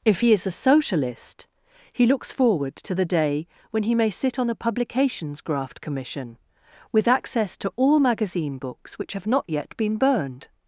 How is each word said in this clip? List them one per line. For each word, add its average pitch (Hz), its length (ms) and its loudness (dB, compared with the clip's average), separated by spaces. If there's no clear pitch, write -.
If 208 180 2
he 240 120 4
is 202 160 4
a 180 60 -2
Socialist, 180 960 0
he 240 160 2
looks - 240 0
forward 165 460 0
to - 180 -6
the 185 100 0
day 156 440 0
when 214 100 0
he 226 140 0
may 226 140 2
sit - 280 -2
on 240 100 0
a 233 60 -2
Publications' 233 840 -2
Graft 139 400 -4
Commission, 131 580 -6
with 220 160 4
access - 480 0
to - 180 -4
all 277 240 4
magazine 180 600 0
books - 380 -10
which - 180 -8
have 196 120 -6
not 247 220 0
yet - 280 -4
been 214 200 0
burned! 180 540 0